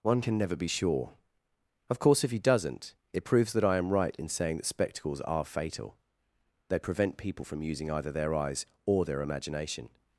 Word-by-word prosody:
"One 120 +3 +4
can 115 -3 +1
never 95 -4 0
be 90 - -3
sure." 65 -6 0 0.8
"Of 120 0 -1
course 145 -1 +7
if 145 - +1
he 115 - -1
doesn't, 125 0 +2 0.2
it - - -3
proves 120 -2 +4
that 110 -1 +2
I 95 -2 +5
am 90 +1 0
right 95 -3 +2
in 80 - -7
saying 80 0 -1
that - - -10
spectacles 70 -2 -2
are 80 -2 -1
fatal. 75 +3 -6 0.7
They - - +1
prevent 100 -3 0
people 95 -1 -7
from 75 +1 -7
using 80 0 -4
either 75 0 -2
their 75 +1 -1
eyes 70 -3 -1 0.2
or 95 -3 +4
their 70 -3 -3
imagination. 75 -2 -5
85 Hz, 195 wpm, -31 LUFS, 75-105 Hz, 0.8 s, course